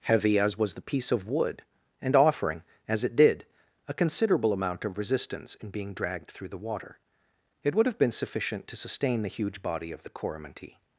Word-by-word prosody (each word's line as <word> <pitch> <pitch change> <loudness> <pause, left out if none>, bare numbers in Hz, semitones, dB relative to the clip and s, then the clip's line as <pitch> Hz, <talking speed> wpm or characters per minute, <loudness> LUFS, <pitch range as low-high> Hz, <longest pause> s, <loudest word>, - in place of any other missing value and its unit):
Heavy 105 -2 +4
as 100 0 +2
was 105 -4 0
the - - -12
piece 135 -3 -2
of 115 -6 +1
wood, - - -1 0.4
and 130 +1 +1
offering, 150 +3 +5 0.2
as - - 0
it - - -1
did, 450 0 +7 0.4
a - - -4
considerable 175 - +3
amount 95 -2 -3
of 100 -3 -4
resistance 125 +5 -3
in 110 - -12
being 100 0 -7
dragged 90 -3 -5
through 95 - -11
the 95 - -9
water, 110 +1 -8 0.6
it 145 - +1
would 225 +1 +6
have 255 -4 -1
been 120 - +5
sufficient - - -4
to - - -9
sustain 125 -5 0
the 105 - -2
huge 100 -1 -5
body 85 -2 -4
of - - -11
the - - -12
Coromantee. 75 -3 -9
105 Hz, 195 wpm, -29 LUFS, 95-130 Hz, 0.6 s, did